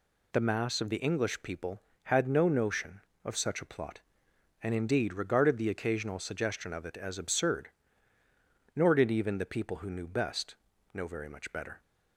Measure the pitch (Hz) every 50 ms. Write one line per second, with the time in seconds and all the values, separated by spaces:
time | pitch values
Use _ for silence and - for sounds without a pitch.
0 | _ _ _ _ _ _ - 117 117 117 107 110 117 123 - - 113 104 110 -
1 | - 123 127 127 120 104 - - - - 92 - - 90 98 - _ _ _ _
2 | _ - 131 131 127 131 135 151 170 180 151 123 113 104 - - - 78 90 101
3 | _ _ _ _ _ - 117 - - - 117 - 107 - - - 80 - - -
4 | _ _ _ _ _ _ _ _ _ _ _ _ - 113 113 113 113 110 139 139
5 | 117 101 90 98 101 95 120 123 143 151 135 113 113 107 98 - - 117 113 107
6 | 104 107 95 92 - - 104 - 113 107 101 - - 92 82 82 82 85 - 87
7 | 95 98 90 98 85 - - - 170 170 127 73 - - _ _ _ _ _ _
8 | _ _ _ _ _ _ _ _ _ _ _ _ _ _ _ 143 165 180 160 139
9 | 131 113 113 110 101 104 101 95 92 - - 117 104 - 92 80 - 98 90 90
10 | 87 87 92 120 110 76 - - - - - _ _ _ _ _ _ _ - 98
11 | 90 82 85 80 76 76 69 69 - - - 80 76 - 82 - _ _ _ _
12 | _ _ _